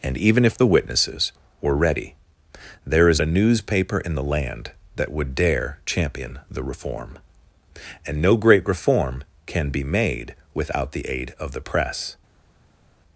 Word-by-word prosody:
And 65 -1 -3
even 110 - +5
if 115 - +3
the 125 - +5
witnesses - - +2 0.3
were 70 -1 +1
ready, 75 0 0 0.7
there 85 +2 +6
is 80 -2 +4
a 75 - +1
newspaper 100 +1 +2
in 85 -3 -5
the 65 - -3
land 70 -3 -4 0.3
that - - -2
would 75 -4 -5
dare 85 +1 0
champion 65 -1 -4
the 65 - -7
reform. 60 -2 -9 0.9
And 75 +1 -4
no 115 - +6
great 105 -5 +6
reform 65 -7 0 0.2
can 75 -6 -3
be 70 0 -3
made - - -1 0.2
without - - -3
the - - -6
aid 65 0 -6
of - - -8
the - - -8
press. - - -3
75 Hz, 150 wpm, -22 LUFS, 65-95 Hz, 0.9 s, there